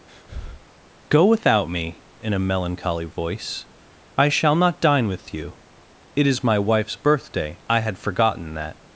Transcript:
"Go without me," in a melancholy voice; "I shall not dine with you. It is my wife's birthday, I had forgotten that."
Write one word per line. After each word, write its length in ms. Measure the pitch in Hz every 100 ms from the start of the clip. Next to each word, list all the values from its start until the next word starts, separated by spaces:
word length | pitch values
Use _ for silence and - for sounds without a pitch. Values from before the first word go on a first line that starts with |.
| - - - - - - - - - - -
"Go 160 | 151 196
without 420 | 220 - 110 82
me," 340 | 87 82 - - -
in 120 | 110
a 60 | 98
melancholy 680 | 95 95 87 87 92 85 85
voice; 600 | - 82 104 - - - - - - - -
"I 120 | 147
shall 260 | - 156 160
not 260 | 180 165
dine 240 | 156 143 110
with 260 | 92 -
you. 260 | 80 76 - - - - - - -
It 100 | 139
is 160 | 127
my 160 | 123 107
wife's 380 | 101 110 104 -
birthday, 640 | 147 147 - - 78 87 -
I 100 | 117
had 200 | 113 92
forgotten 560 | 104 95 113 - 82 78
that." 240 | 78 - -